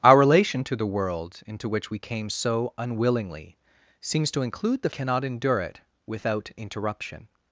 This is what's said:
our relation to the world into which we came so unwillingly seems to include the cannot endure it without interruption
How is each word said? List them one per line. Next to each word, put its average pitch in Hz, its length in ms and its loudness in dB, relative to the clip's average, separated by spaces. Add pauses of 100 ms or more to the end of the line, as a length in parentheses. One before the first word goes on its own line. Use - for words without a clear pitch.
our 131 140 10
relation 143 460 4
to - 120 -4
the 110 120 -2
world 92 580 -4
into 107 240 -8
which 107 220 -4
we 107 80 -6
came 107 320 -8
so 117 440 -2
unwillingly 113 800 -2 (440)
seems 156 320 -2
to 143 100 0
include 214 400 -2
the 160 80 -2
cannot 131 360 -2
endure 127 360 0
it 85 200 -8 (260)
without 107 500 -4
interruption 107 720 -8 (240)